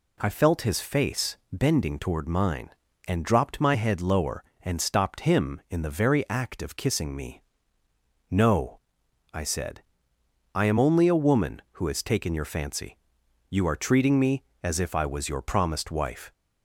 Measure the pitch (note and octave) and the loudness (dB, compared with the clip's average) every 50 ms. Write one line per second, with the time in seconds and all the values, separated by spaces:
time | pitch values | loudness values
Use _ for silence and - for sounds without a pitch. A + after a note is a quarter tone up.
0 | _ _ _ _ - G#2 - - D3+ D#3 E3+ - - G#2+ F#2 - - - - C#3+ | _ _ _ _ -4 -4 0 4 4 4 4 2 0 -2 -2 -2 -6 -4 -2 -2
1 | C3 D2+ - - - - - _ _ _ - F2+ B2+ D3+ E3 C3+ F2 D#2 C#2+ C#2+ | -2 -2 -2 -4 -6 -6 -8 _ _ _ -4 0 2 2 4 2 2 0 -4 -4
2 | - F#2+ E2+ D#2+ D2 D#2 E2+ F2+ G2+ F#2+ D2+ B1 A1 - - _ _ _ _ _ | -4 -2 -2 -2 -2 -2 0 0 2 0 0 -4 -8 -14 -20 _ _ _ _ _
3 | _ - F#2 E2+ D#2 - A2+ A#2+ C#3+ - - - D3+ C#3+ C#3+ A2+ G#2+ A2+ G2+ E2 | _ -4 -4 -4 0 2 2 2 2 0 -2 0 0 2 2 2 0 0 -2 0
4 | F2 F#2 F#2+ F#2+ D#2+ C2+ A1+ - _ _ _ _ _ F#2 F2 E2 - - - G#2 | 0 2 2 2 2 0 -6 -8 _ _ _ _ _ -4 -4 -2 -4 0 2 2
5 | G2 - - - - D3+ F3 C#3+ D#2 C2+ C#2 - _ _ - F2 D#2 D2+ C#2+ D#2+ | 0 0 -4 -4 0 2 2 2 2 0 -6 -10 _ _ -6 -6 -4 -4 -2 0
6 | G#2+ B2+ D3 D3 - - G#2 B2+ B2 - - - - - - - - C3+ - - | 0 2 2 0 0 -2 -4 -4 -4 -6 -8 -12 -12 -12 -10 -4 -4 -2 -2 -2
7 | D#2+ C#2+ C#2 C#2 C2+ B1 - - _ _ _ _ _ _ _ _ _ _ _ _ | -4 -6 -6 -8 -10 -12 -14 -16 _ _ _ _ _ _ _ _ _ _ _ _
8 | _ _ _ _ _ _ F#2 F#2+ A2 A#2 G#2 E2 C2 A#1 - - _ _ _ _ | _ _ _ _ _ _ 2 4 4 4 4 2 0 -4 -12 -20 _ _ _ _
9 | _ _ _ _ _ _ - D#2+ D2+ - - - B1+ - - - _ _ _ _ | _ _ _ _ _ _ -10 -8 -6 -6 -6 -6 -6 -8 -10 -14 _ _ _ _
10 | _ _ _ _ _ _ _ _ _ _ _ F#2+ G#2 G#2 G#2+ A2 C3 D3+ E3 E3 | _ _ _ _ _ _ _ _ _ _ _ 0 2 2 4 4 4 6 6 6
11 | E3+ F3 F3 D#3+ C#3+ C#3+ C#3+ A2+ E2 C2 A1 - _ _ _ - F#2 D2+ C#2 - | 4 4 4 4 4 4 4 4 2 0 -4 -12 _ _ _ -4 -4 -2 -2 -4
12 | - - A#2 G2 - F2+ E2 D2+ D2+ - - E2 C#2+ C#2+ - - - - - _ | -2 -2 -2 0 0 -2 -2 -2 -4 -4 -4 -6 -6 -4 -6 -10 -10 -10 -16 _
13 | _ _ _ _ _ _ _ _ _ _ F2+ G2 F#2 E2 D2 - - - B2+ C3 | _ _ _ _ _ _ _ _ _ _ 0 0 2 2 0 -2 2 4 4 4
14 | B2+ C#3 C#3+ C3+ C3 C3 C3+ C3+ _ _ _ _ - F2+ D#2+ E2+ F2+ E2 - D#2+ | 6 4 4 4 2 2 0 -2 _ _ _ _ -4 -4 -2 -2 -2 -2 -2 -2
15 | D2+ C#2+ C#2 D2 C#2 - C#2+ C2+ - - - G#2 F2+ E2 D2+ D2 - - E2+ D#2 | -2 -2 -4 -6 -6 -4 -6 -6 -6 -2 0 0 0 0 -2 -4 -6 -6 -4 -4
16 | D2 B1 A#1 - - - _ _ _ _ _ _ | -4 -4 -6 -14 -18 -20 _ _ _ _ _ _